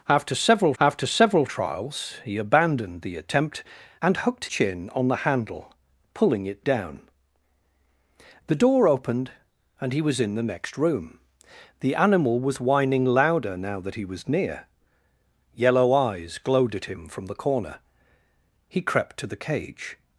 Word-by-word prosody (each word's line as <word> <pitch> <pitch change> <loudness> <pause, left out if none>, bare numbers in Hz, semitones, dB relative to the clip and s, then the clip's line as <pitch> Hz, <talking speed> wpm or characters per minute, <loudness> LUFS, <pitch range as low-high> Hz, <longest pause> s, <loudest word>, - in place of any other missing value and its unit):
After 145 -2 +2
several 175 - +5
after 145 -2 +3
several 185 - +5
trials, 125 - -6
he 100 +1 -6
abandoned 110 - +2
the 90 -2 -8
attempt 150 +1 -2 0.4
and 180 +3 +2
hooked 245 +1 -2
chin 90 0 -2
on 130 -1 0
the 130 - -1
handle, 130 -7 -3 0.4
pulling 95 - +1
it 100 +1 -9
down. 105 - -3 1.4
The 160 - +1
door 255 +4 +5
opened 130 -2 0 0.5
and 130 -1 -4
he 155 - 0
was 145 -5 0
in 105 -4 -1
the 115 - -3
next 115 - -6
room. 150 - -2 0.6
The 135 +3 0
animal 165 - +4
was 135 0 -3
whining 135 0 +2
louder 130 - +2
now 100 +1 -7
that 95 +3 -9
he 110 -3 -7
was 90 -2 -11
near. - - -2 0.9
Yellow 125 +1 +4
eyes 105 -12 0
glowed 130 -4 +1
at 95 - -7
him - - -11
from 95 - -11
the 100 - -9
corner. 130 -8 -3 0.9
He - - -3
crept - - -1
to - - -6
the - - -10
cage. - - -7
130 Hz, 150 wpm, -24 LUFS, 105-145 Hz, 1.4 s, several